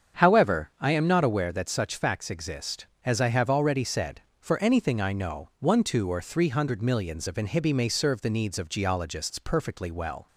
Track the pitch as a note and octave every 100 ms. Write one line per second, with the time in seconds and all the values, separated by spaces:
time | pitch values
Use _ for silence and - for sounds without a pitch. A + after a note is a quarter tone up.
0 | _ - F3 A3 A#2+ E2 D#2 _ C3+ D#3
1 | D#3+ F3+ C#3 G#2 F2 F2+ F2+ - G#2+ -
2 | C3+ F#2+ - E2+ E2 D2 - - - _
3 | B2+ G#2+ A#2+ B2 A#2+ C#3 D3 C3+ A#2+ -
4 | D#2+ - _ _ - E3 G#3+ B3+ - A2+
5 | F#2+ G2 F2+ D2 D#2+ _ D3 A#3 - B2
6 | F#2 F2 - D#3+ E3+ B2+ D3 A2 A#2+ A#2+
7 | F2 D#2+ F#2 F2 G#2 E3 D#3+ C3+ A#2+ -
8 | D3 B2+ A#2 A2 G#2+ F#2+ E2+ - F#2 F#2
9 | D#2+ D#2+ - - - E3 - - F2+ E2+
10 | D#2+ C2+ -